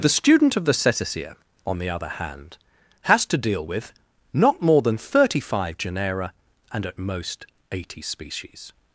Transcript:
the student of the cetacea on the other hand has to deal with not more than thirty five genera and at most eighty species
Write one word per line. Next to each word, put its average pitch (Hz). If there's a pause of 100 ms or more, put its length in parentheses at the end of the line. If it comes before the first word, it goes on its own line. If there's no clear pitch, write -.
the 147
student 294
of 180
the 151
cetacea 90 (280)
on 95
the 87
other 85
hand 73 (440)
has 226
to -
deal 101
with 87 (400)
not 160
more 160
than 113
thirty 262
five 90
genera 92 (360)
and 104
at 90
most 92 (260)
eighty 87
species - (200)